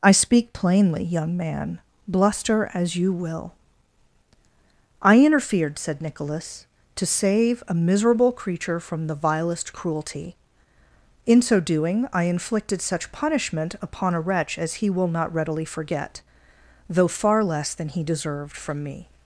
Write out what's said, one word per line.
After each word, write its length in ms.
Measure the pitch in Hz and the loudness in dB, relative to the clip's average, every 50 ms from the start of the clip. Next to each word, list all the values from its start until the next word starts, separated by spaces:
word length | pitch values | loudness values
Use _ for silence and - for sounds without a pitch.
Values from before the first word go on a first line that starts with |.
| - | 8
'I 80 | 196 196 | 8 6
speak 400 | - - - 240 240 233 - - | 6 4 4 4 4 4 2 -8
plainly, 500 | - - 175 180 202 202 180 156 - | -2 0 2 4 6 4 4 2 0
young 340 | - 170 175 165 156 165 175 | -4 -2 -2 -2 -2 -2 -4
man, 460 | 180 165 160 151 143 - 160 170 170 _ _ _ _ _ | -4 -4 -6 -6 -6 -6 -8 -10 -12 _ _ _ _ _
bluster 640 | - 180 185 190 208 202 - - - 220 220 208 - - | -2 2 4 4 4 2 0 -2 0 0 0 0 -2 -2
as 220 | 185 175 170 170 | -4 -2 -2 0
you 160 | 180 180 190 | 0 0 0
will.' 440 | 185 175 180 160 165 - - 170 - _ _ _ _ _ _ _ _ _ _ _ _ _ _ _ _ _ _ _ _ _ _ _ _ _ _ _ _ _ | 0 -2 -4 -6 -8 -8 -10 -14 -18 _ _ _ _ _ _ _ _ _ _ _ _ _ _ _ _ _ _ _ _ _ _ _ _ _ _ _ _ _
'I 180 | - 196 214 240 | 6 8 8 8
interfered,' 600 | 277 302 311 277 - - 214 180 160 147 147 - | 8 8 6 2 0 0 -2 0 0 -2 -4 -8
said 240 | - - 151 143 | -8 -8 -6 -6
Nicholas, 680 | 160 156 - - 151 143 151 160 - - - - - _ _ _ _ _ _ | -8 -10 -8 -8 -6 -6 -6 -6 -8 -10 -16 -18 -20 _ _ _ _ _ _
'to 120 | - 190 | -6 -4
save 560 | - - - - 190 196 220 233 233 240 240 - | -2 -2 0 0 2 2 2 2 0 0 -4 -4
a 60 | - 180 | -2 0
miserable 580 | 170 165 170 190 202 220 233 240 226 247 247 | 2 2 2 2 4 4 4 4 4 4 2
creature 480 | 247 - - 196 175 165 - - 165 170 | 2 -2 -6 -8 -6 -6 -4 -6 -6 -6
from 280 | - - 170 160 160 | -6 -8 -8 -6 -6
the 80 | 156 156 | -6 -6
vilest 580 | 143 160 156 156 160 165 170 170 170 - - - | -2 0 0 0 0 -2 -2 -4 -6 -8 -12 -12
cruelty. 640 | - - 175 156 151 151 - - 143 160 175 - _ _ _ _ _ _ _ _ _ _ _ _ _ _ _ _ _ _ | -8 -6 -4 -4 -4 -8 -8 -12 -12 -12 -12 -16 _ _ _ _ _ _ _ _ _ _ _ _ _ _ _ _ _ _
In 160 | - 233 247 | 6 6 6
so 180 | 240 - 233 190 | 6 6 2 2
doing, 480 | 160 170 165 156 156 170 185 226 254 - - | 4 2 0 0 0 0 0 -2 -2 -2 -2
I 120 | 180 170 | 0 0
inflicted 580 | 175 175 175 - - 226 214 - - 202 175 - | 0 0 -2 -2 -2 -4 -4 -2 -2 -6 -4 -2
such 280 | - 190 165 - - | -4 -4 -4 -6 -10
punishment 640 | - - 294 311 320 262 - - - 160 156 175 - - | -8 -4 -2 0 0 0 -2 -2 -4 -4 -4 -6 -8 -10
upon 320 | - - - - 196 185 175 | -12 -14 -8 -2 -2 0 0
a 80 | 170 | 0
wretch 380 | 156 185 190 175 151 - - - | -2 0 0 0 -2 -2 -4 -6
as 160 | 165 160 - | -6 -6 -4
he 160 | - 214 202 | -2 -2 0
will 180 | 185 180 185 175 | 0 0 0 0
not 240 | 165 165 165 - 165 | 0 -2 -4 -2 -2
readily 320 | 160 156 160 156 160 160 | -2 -2 -2 -4 -4 -6
forget, 560 | - - 160 160 151 170 143 - - _ - _ _ _ _ _ _ _ _ - - - _ _ | -6 -8 -8 -6 -4 -6 -6 -6 -10 _ -20 _ _ _ _ _ _ _ _ -20 -20 -20 _ _
though 200 | - 160 180 180 | -2 2 2 2
far 360 | 170 - - - 208 214 220 214 | 2 2 0 2 2 4 4 2
less 300 | 180 160 147 147 - - | 0 -2 -2 -4 -6 -8
than 160 | - 160 151 | -8 -8 -6
he 140 | - 175 156 | -4 -4 -2
deserved 520 | 151 165 151 - 156 143 143 147 143 - | -2 -4 -4 -4 -6 -6 -6 -8 -12 -14
from 280 | - - - 147 147 147 | -12 -8 -8 -6 -6 -6
me. 260 | 143 139 - 170 _ _ _ _ | -8 -10 -12 -16 _ _ _ _